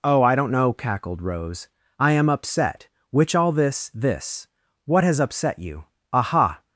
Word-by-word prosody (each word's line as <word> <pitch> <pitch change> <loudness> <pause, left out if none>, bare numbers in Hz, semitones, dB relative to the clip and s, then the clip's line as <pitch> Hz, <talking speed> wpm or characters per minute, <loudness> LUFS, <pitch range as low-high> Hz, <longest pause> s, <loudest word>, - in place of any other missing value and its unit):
"Oh, 140 -2 +4
I 125 +1 +6
don't 140 -1 0
know," 130 -2 +2
cackled 90 -3 -6
Rose. 85 -1 -7 0.3
"I 145 +2 +4
am 150 0 +3
upset 145 - -2 0.2
which 155 +6 +2
all 170 0 +3
this 145 -3 -1
this" 125 +2 -4 0.4
"What 180 +5 +3
has 160 -4 +2
upset 135 - -2
you? 80 -3 -12 0.3
Aha! - - +2
135 Hz, 160 wpm, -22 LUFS, 95-150 Hz, 0.4 s, I